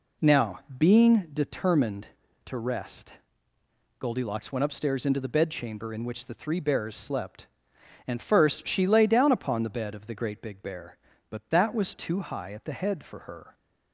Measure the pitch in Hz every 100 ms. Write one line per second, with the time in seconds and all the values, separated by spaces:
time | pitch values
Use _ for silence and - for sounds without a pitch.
0 | _ _ 151 147 110 92 - 127 160 220
1 | 233 226 165 143 143 - 185 165 117 101
2 | - _ _ _ - 127 117 113 92 -
3 | - - _ _ _ _ _ _ _ _
4 | 123 117 117 104 - 131 147 - 147 135
5 | 143 135 127 151 160 - 120 107 113 110
6 | 120 120 - 113 - 175 147 135 110 -
7 | - 135 95 - - _ _ _ - -
8 | - 120 - 208 151 - - - 185 220
9 | 220 226 285 254 - 117 113 117 107 101
10 | 104 110 113 107 110 98 98 90 85 -
11 | _ _ _ 107 _ 165 214 220 190 -
12 | - 180 170 123 95 104 - 131 202 180
13 | - 98 - 85 - _ _ _ _